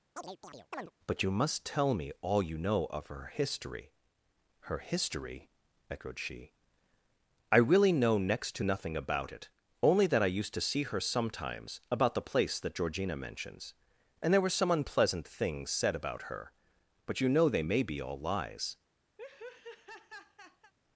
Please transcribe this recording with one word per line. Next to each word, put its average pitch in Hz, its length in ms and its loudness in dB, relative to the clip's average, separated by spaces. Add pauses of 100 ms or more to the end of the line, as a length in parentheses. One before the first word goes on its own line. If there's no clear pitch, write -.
(1040)
'But - 180 0
you 95 80 2
must 127 340 0
tell 143 280 2
me 73 180 -2 (100)
all 101 200 4
you 80 160 -4
know 90 280 2
of 76 220 -8
her 69 260 -10
history.' - 580 -4 (720)
'Her 78 160 -4
history?' 67 720 -6 (400)
echoed 76 280 -8
she. 62 340 -10 (1000)
'I 110 60 10
really 180 340 6
know 117 260 4
next 98 380 0
to 113 80 -2
nothing 95 340 -2
about 71 360 -2
it; - 180 -16 (320)
only 185 260 6
that 127 140 4
I 95 160 2
used - 180 -4
to 107 60 -2
see 143 220 -2
her 107 160 -4
sometimes 65 800 -4 (100)
about 120 260 2
the 101 60 2
place - 380 0
that - 160 -6
Georgina 87 400 -2
mentions, 57 580 -10 (480)
and 165 120 4
there 196 80 6
were 185 80 0
some 180 220 0
unpleasant 110 540 2
things 73 460 -4
said 95 240 0
about 69 280 -6
her; 53 280 -10 (540)
but - 160 -2
you 131 80 4
know 156 180 6
they 95 160 2
may 98 220 2
be 73 180 -4
all 67 180 -6
lies. 71 580 -4 (2250)